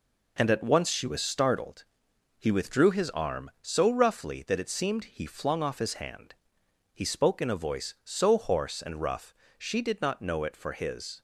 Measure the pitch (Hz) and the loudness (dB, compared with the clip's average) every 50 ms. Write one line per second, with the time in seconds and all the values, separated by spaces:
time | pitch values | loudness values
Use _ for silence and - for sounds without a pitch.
0 | _ _ _ _ _ _ _ - 120 110 110 107 - 117 139 170 175 - - - | _ _ _ _ _ _ _ 2 4 4 4 2 4 4 4 4 4 2 -2 -4
1 | - - 73 - - - - - 135 131 113 - - - - - - _ _ _ | -4 -4 -4 -4 -4 -4 0 2 2 2 2 0 -2 -12 -14 -20 -20 _ _ _
2 | _ _ _ _ _ _ _ _ - 113 101 95 85 - - 135 156 202 185 202 | _ _ _ _ _ _ _ _ 0 2 2 2 0 0 4 6 6 6 6 2
3 | 180 139 - 80 78 73 65 65 67 - _ _ _ - - - 170 226 247 247 | -4 -2 -2 -2 -2 -2 -4 -6 -10 -12 _ _ _ -2 2 4 4 4 6 4
4 | 247 226 - - - - - 135 - - 98 90 95 - - - 180 196 214 226 | 4 2 2 -2 -8 -8 -8 -8 -2 -2 -2 -2 -2 -6 -4 -4 -2 -2 -2 -4
5 | 202 - _ - 78 - - - - 139 156 165 156 143 135 - 117 - - - | -8 -10 _ -10 -10 -10 -10 -4 -2 -2 0 0 -2 -4 -2 -2 -4 -4 -4 -8
6 | 78 65 113 101 104 _ - _ _ _ _ _ _ _ _ _ _ _ _ - | -10 -10 -12 -14 -20 _ -20 _ _ _ _ _ _ _ _ _ _ _ _ -6
7 | 101 - - - 143 170 190 - 151 127 107 85 80 76 71 67 - - - _ | -6 -6 0 2 2 2 2 0 -2 -2 -2 -2 -2 -4 -4 -4 -6 -10 -12 _
8 | _ - - - - 202 226 220 - - 95 78 71 69 - - - 80 80 78 | _ -12 -2 2 4 4 4 4 4 2 2 2 2 -2 -6 -10 -8 -8 -6 -4
9 | 78 71 65 - - - _ _ _ _ _ _ - - - 226 233 233 214 - | -2 -2 -2 -4 -8 -18 _ _ _ _ _ _ -8 -4 -4 -2 -2 -2 -4 -2
10 | - 139 - - - 87 82 80 76 76 - - - 76 71 - 90 73 62 60 | -2 -4 -4 -4 -4 -2 -2 0 -2 -4 -6 -6 -8 -8 -6 -4 -6 -6 -6 -6
11 | - - - - | -10 -14 -12 -12